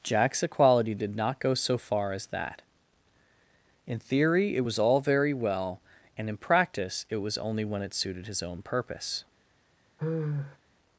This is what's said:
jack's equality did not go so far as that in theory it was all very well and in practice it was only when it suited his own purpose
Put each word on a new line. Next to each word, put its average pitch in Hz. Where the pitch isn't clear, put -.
jack's 120
equality 123
did 101
not 113
go 131
so 123
far 101
as 98
that -
in 113
theory 165
it 127
was 113
all 123
very 143
well 95
and 110
in 107
practice 165
it 113
was 101
only 110
when 104
it 98
suited 90
his 101
own 87
purpose -